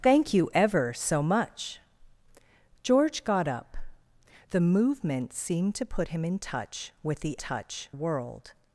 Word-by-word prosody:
"Thank 270 +1 +6
you 180 -5 +5
ever 175 - +4
so 150 +4 +1
much." 195 +10 -1 1.0
George 290 +4 +4
got 190 -6 +1
up. 130 -4 -6 0.7
The 185 - +2
movement 180 - +2
seemed 185 +3 -1
to 260 - -3
put 180 -7 -4
him 165 0 -3
in 185 +3 -2
touch - - -7
with 155 -2 -2
the 150 -4 -5
touch - - -7
world. 140 -4 -5
175 Hz, 135 wpm, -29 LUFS, 155-215 Hz, 1.0 s, Thank